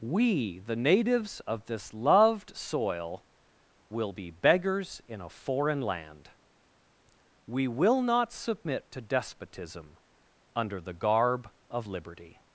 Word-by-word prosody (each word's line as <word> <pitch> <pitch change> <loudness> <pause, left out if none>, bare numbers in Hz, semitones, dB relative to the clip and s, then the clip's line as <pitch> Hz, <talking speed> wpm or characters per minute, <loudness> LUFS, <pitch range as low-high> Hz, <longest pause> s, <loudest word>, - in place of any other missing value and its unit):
We, 145 - +1
the 110 +5 -5
natives 210 - +3
of 110 0 -5
this 110 -4 -7
loved 200 - +5
soil, 85 -1 -4 0.6
will 110 -2 -4
be 90 -2 -11
beggars 185 - +2
in 110 -4 -10
a 85 - -12
foreign 140 - -1
land; 80 - -6 1.1
we 130 +4 -1
will 190 - +4
not 240 -1 +2
submit 175 - -5
to 130 - -9
despotism 85 -7 -6 0.6
under 105 -5 -3
the 90 +2 -10
garb 115 +5 +2 0.2
of 120 -3 -5
Liberty. 85 -3 -12
115 Hz, 120 wpm, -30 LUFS, -, 1.1 s, loved